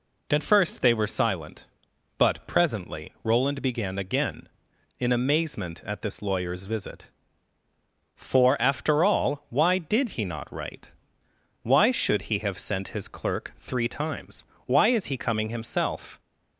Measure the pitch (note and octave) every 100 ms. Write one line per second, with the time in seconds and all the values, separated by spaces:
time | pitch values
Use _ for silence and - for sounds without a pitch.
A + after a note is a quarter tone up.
0 | _ _ _ D3 - G#3 F3 - B2 A2+
1 | G#2+ - A#2 F#2 D2+ - - _ _ _
2 | _ _ A#2 - - F3 E3+ A2 F2+ D#2
3 | D#2 _ A2 A#2+ C3+ C#3 C3 A#2 G2 G2
4 | F#2+ C3 B2+ - - _ _ _ _ _
5 | B2 A#2+ C3 D#3 D#3+ - F2 E2 - G#2+
6 | G#2 - G2+ F#2 F2+ F2+ F#2+ A2 E2 D#2+
7 | - _ _ _ _ _ _ _ _ _
8 | _ _ - C3 B2+ C#3 B2 - - D3+
9 | F#3 C3 G2+ C#3+ _ A#2+ E3+ F#3 D#3+ A3
10 | B3 - F#2+ D#2 - D#2+ D2+ - - -
11 | _ _ _ _ _ _ A2 C#3 A3 A#3+
12 | - G#2+ - G2+ G#2 F#2+ - F#2+ G2 G#2+
13 | - - - F#2+ - - - B2+ A#2 -
14 | D#3 G2 - - - _ - C3+ G#3 A#3+
15 | - C3+ - A2 G#2+ A2+ A2 F3+ D3+ D#2
16 | - - _ _ _